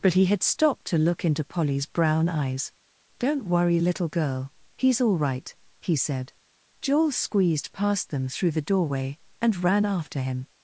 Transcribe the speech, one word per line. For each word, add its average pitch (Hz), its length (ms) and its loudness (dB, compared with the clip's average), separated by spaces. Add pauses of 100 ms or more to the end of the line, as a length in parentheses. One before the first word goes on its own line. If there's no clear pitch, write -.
But 185 120 4
he 185 120 6
had 190 180 0
stopped - 420 0
to 170 120 0
look 160 260 2
into 151 200 0
Polly's 143 420 -2
brown 160 420 0
eyes. 139 440 -2 (480)
"Don't 269 260 -2
worry, 175 340 2
little 170 300 0
girl, 135 440 -2 (240)
he's 254 260 2
all 208 160 2
right," 135 360 -2 (260)
he 170 160 0
said. 131 360 -4 (480)
Joel 294 320 2
squeezed 175 600 0
past 202 380 -2
them 131 180 -2
through 165 240 -2
the 151 100 0
doorway, 143 580 -2 (220)
and 202 200 0
ran 196 220 2
after 180 380 -4
him. 131 240 -4 (180)